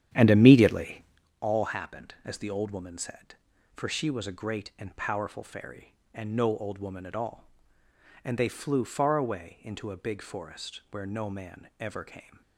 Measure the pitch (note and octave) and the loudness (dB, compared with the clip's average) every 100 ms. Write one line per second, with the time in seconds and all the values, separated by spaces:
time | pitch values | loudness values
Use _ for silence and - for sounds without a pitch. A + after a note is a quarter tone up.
0 | _ - A2 G#2 A#2+ C3+ G#2 F2+ - - | _ 6 8 12 12 12 10 4 -10 -14
1 | _ _ _ _ A2 A2 G#2 G#2 E2+ - | _ _ _ _ -2 -2 -2 -6 -10 -14
2 | - - - - G#2 G2+ G#2 G2 F2+ F2 | -18 -16 -14 -10 -8 -6 -6 -8 -12 -12
3 | - - _ - _ _ _ - G2+ - | -14 -14 _ -20 _ _ _ -10 -8 -4
4 | D#3 B2+ G2 F2+ G#2+ A2 - - G2 - | -4 -4 -8 -8 -6 -6 -10 -16 -16 -8
5 | - G#2 G#2 - A2+ - - - - _ | -6 -4 -6 -10 -14 -16 -16 -18 -20 _
6 | _ A#2 A2 A2+ A#2 G#2+ G#2 F#2+ G2 F#2 | _ -12 -6 -2 0 -2 -6 -8 -10 -10
7 | F2+ G#2 A2+ - - _ _ _ _ _ | -10 -8 -8 -12 -20 _ _ _ _ _
8 | - - - A#2+ A#2+ - - C#3 A2 - | -20 -14 -8 -2 -2 -4 -2 -2 -2 -2
9 | C#3+ D3+ B2 F#2+ E2+ - A2+ G2+ G#2+ F#2 | 0 0 -2 -6 -10 -18 -14 -12 -10 -8
10 | A#2 G#2 - G2 D#2+ - - - _ G#2 | -8 -8 -10 -12 -12 -14 -14 -16 _ -12
11 | G2 G#2+ G#2 G2 F#2 - - _ A2 G2 | -8 -8 -8 -8 -12 -18 -20 _ -10 -10
12 | - - - - _ | -14 -18 -20 -20 _